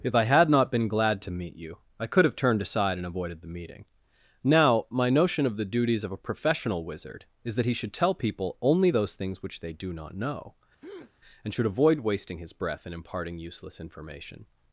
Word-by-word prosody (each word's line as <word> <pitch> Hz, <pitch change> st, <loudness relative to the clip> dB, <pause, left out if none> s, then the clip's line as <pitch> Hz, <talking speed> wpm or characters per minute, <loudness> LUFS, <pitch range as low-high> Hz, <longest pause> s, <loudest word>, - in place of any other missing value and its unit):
If 125 Hz, -1 st, -2 dB
I 115 Hz, -, +6 dB
had 150 Hz, +8 st, +6 dB
not 135 Hz, -3 st, +5 dB
been 115 Hz, -2 st, +1 dB
glad 110 Hz, -1 st, +1 dB
to 100 Hz, -, -8 dB
meet 90 Hz, -1 st, -8 dB
you, 80 Hz, +1 st, -13 dB, 0.2 s
I 115 Hz, -, -4 dB
could 185 Hz, +8 st, +5 dB
have 155 Hz, -, 0 dB
turned 125 Hz, -6 st, +2 dB
aside 100 Hz, -1 st, -1 dB
and 90 Hz, -, -7 dB
avoided 85 Hz, -2 st, -7 dB
the 85 Hz, -, -16 dB
meeting. 85 Hz, 0 st, -13 dB, 0.6 s
Now, 140 Hz, -4 st, +5 dB
my 125 Hz, +1 st, 0 dB
notion 150 Hz, +2 st, +3 dB
of 115 Hz, -5 st, -1 dB
the 110 Hz, -, -3 dB
duties 120 Hz, +1 st, 0 dB
of 100 Hz, -, -6 dB
a -, -, -6 dB
professional 115 Hz, -, -2 dB
wizard -, -, -12 dB, 0.2 s
is 115 Hz, -3 st, -6 dB
that 120 Hz, -, 0 dB
he 120 Hz, -, +1 dB
should 110 Hz, -3 st, -5 dB
tell 180 Hz, +2 st, +2 dB
people 100 Hz, -, -4 dB
only 175 Hz, +8 st, +5 dB
those 105 Hz, -, +1 dB
things 95 Hz, -1 st, -7 dB
which 95 Hz, -, -10 dB
they 85 Hz, -1 st, -9 dB
do 90 Hz, +3 st, -9 dB
not 80 Hz, +1 st, -12 dB
know, 125 Hz, +9 st, -7 dB, 0.9 s
and 105 Hz, -2 st, -6 dB
should 120 Hz, -, -1 dB
avoid 145 Hz, +9 st, +3 dB
wasting 100 Hz, -, -4 dB
his 85 Hz, -1 st, -13 dB
breath -, -, -6 dB
in 85 Hz, -, -10 dB
imparting 85 Hz, 0 st, -8 dB
useless 85 Hz, +1 st, -13 dB
information." 75 Hz, -2 st, -14 dB
105 Hz, 210 wpm, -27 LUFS, 90-125 Hz, 0.9 s, I